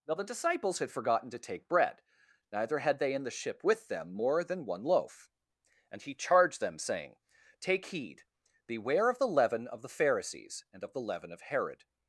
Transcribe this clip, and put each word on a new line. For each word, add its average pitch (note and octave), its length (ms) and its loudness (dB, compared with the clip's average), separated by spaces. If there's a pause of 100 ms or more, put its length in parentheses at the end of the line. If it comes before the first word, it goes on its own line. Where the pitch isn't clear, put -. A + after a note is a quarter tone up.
Now D3+ 80 0
the F#3 80 -4
disciples A#3+ 560 -2
had D3 120 -2
forgotten A#2+ 380 2
to A#2 100 -10
take - 280 -10
bread, E3 340 4 (500)
neither A#2+ 280 0
had C#3 200 2
they C3+ 140 0
in C#3 100 -4
the B2 80 -4
ship - 320 -6
with G#3 240 2
them E2+ 260 -6
more C3 300 2
than E3+ 220 -6
one F#2 180 -4
loaf. C#3+ 460 0 (600)
And G#2 120 -14
he C#3 140 -10
charged F3+ 440 4
them, E2 200 -4
saying: D#2 380 -6 (420)
"Take F#3 280 -2
heed, B2 380 -10 (420)
beware C3 440 0
of B3 80 -4
the C4+ 100 2
leaven A#2+ 400 4
of A#2 140 -12
the B2+ 80 -14
Pharisees, G2 800 0
and F#2+ 120 -12
of - 100 -12
the C3+ 80 -4
leaven F2 320 -6
of - 80 -16
Herod." F#2+ 420 -4 (240)